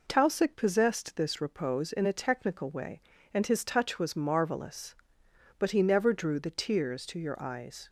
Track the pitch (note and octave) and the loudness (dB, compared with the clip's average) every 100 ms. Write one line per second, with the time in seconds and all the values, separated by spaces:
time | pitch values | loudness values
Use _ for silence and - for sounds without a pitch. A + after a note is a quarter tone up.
0 | - C4+ D4 - D#4+ - G#3 F#3 A#3 - | 2 4 4 4 0 2 2 4 2 2
1 | - - D#3 - D3 - C#3 B2+ D#3+ - | -8 -4 -4 -2 -6 -4 -2 -2 -2 0
2 | G3 F#3+ - B3+ G#3 - C#3 D3 - - | 0 0 0 0 -2 -4 -8 -6 -8 -12
3 | _ - _ G3+ G#3 A3+ - B3 A#3 - | _ -20 _ -2 2 0 2 0 0 -4
4 | E3 D#3+ D3 D#3+ D#3+ C3 D3 - - - | -4 -2 2 2 2 -2 -8 -12 -16 -18
5 | _ _ _ _ _ _ G3 G#3+ F#3+ G3 | _ _ _ _ _ _ 2 4 6 6
6 | A#3 A3 D#3+ D3 E3 - - G#3 C3 B2+ | 4 2 0 -2 -4 -6 -2 0 0 -6
7 | - F3 E3 - C3+ B2 B2 - - | -8 -8 -6 -6 -6 -8 -10 -14 -16